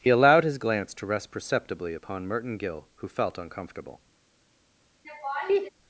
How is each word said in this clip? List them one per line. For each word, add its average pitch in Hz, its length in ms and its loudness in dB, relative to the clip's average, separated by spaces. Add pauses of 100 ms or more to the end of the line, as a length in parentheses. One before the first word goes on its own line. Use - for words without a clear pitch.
He 127 80 4
allowed 143 380 8
his 143 120 -2
glance 110 380 -2
to 101 140 -12
rest 101 240 -4
perceptibly 90 640 -4
upon 92 340 -10
Merton 113 300 -6
Gill, 85 280 -8 (100)
who 95 120 -12
felt 101 300 -4
uncomfortable. 85 640 -14 (1900)